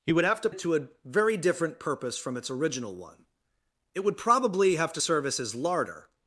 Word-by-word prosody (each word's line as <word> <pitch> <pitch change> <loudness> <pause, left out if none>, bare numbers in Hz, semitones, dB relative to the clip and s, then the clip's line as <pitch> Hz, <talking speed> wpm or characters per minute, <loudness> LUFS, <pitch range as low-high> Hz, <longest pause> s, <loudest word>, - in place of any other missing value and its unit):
He 165 - +3
would 170 +1 +4
have 220 +3 +3
to 220 - +1
it 190 - -13
to 170 -4 0
a 145 -4 -1 0.2
very 215 - +2
different 170 -2 0
purpose 130 -5 -4
from 130 -2 -6
its 125 - -7
original 130 - -3
one; 90 - -18 0.7
it 190 - -3
would 200 0 0
probably 220 -6 +4
have 165 0 0
to 155 - -4
serve 150 -1 +2
as 140 - 0
his 120 -4 -4
larder... 170 +8 -3
165 Hz, 220 wpm, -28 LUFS, 130-190 Hz, 0.7 s, would